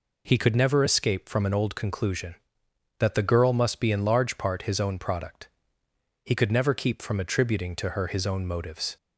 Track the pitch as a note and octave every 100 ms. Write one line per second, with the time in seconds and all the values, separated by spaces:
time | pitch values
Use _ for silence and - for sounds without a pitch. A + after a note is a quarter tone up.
0 | _ _ - B2 A#2 A2+ C3 C#3+ C3+ -
1 | A#2 F#2+ - A2 G2 G2+ G#2+ - G#2 -
2 | G#2 F#2 E2+ - _ _ _ _ _ _
3 | A2 - G2+ A#2+ B2+ A#2+ A#2+ - A2+ G2+
4 | G#2 A#2 B2 - G2 F#2 - G2+ G2+ F#2
5 | - F2 - _ - _ _ _ _ _
6 | _ _ - B2 A2 A#2+ C3 C3 C3 A2+
7 | - G#2 F2+ - B2 G#2 F2+ F2 F#2+ G2+
8 | F#2 G2 G2 F#2+ F2+ F2 E2 E2 - -
9 | _